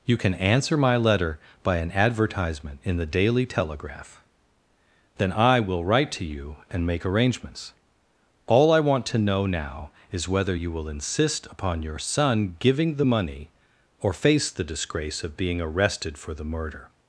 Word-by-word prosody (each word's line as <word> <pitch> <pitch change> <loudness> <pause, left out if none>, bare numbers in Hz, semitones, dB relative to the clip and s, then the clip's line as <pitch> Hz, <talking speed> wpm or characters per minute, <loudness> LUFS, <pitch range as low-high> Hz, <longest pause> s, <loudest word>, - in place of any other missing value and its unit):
You 120 -2 +2
can 105 -4 +1
answer 125 - +3
my 130 -4 +4
letter 100 -9 +2 0.2
by 95 -2 +1
an 85 0 -4
advertisement 100 - 0
in 90 -2 -2
the 85 - -2
Daily 110 +11 +2
Telegraph. 75 -10 -7 0.9
Then 95 -2 0
I 125 +5 +5
will 90 -6 -2
write 125 +9 +3
to 95 - -5
you 75 -1 -11
and 85 -3 -2
make 85 +1 -3
arrangements. 110 +5 -1 0.7
All 155 +2 +7
I 160 - +7
want 140 -6 +2
to 115 - 0
know 100 -2 +1
now 75 -5 -5 0.2
is 90 -1 -4
whether 95 0 0
you 85 -1 -5
will 80 -1 -7
insist 115 - -1
upon 85 -4 -5
your 80 0 -9
son 110 -11 +1
giving 150 - +2
the 145 0 +1
money, 85 - 0 0.5
or - - 0
face 150 -1 +3
the - - -5
disgrace 75 -2 -5
of 80 -4 -9
being 90 -2 -2
arrested 80 -3 -1
for - - -10
the 75 - -11
murder. 80 -3 -8
95 Hz, 170 wpm, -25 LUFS, 80-120 Hz, 0.9 s, All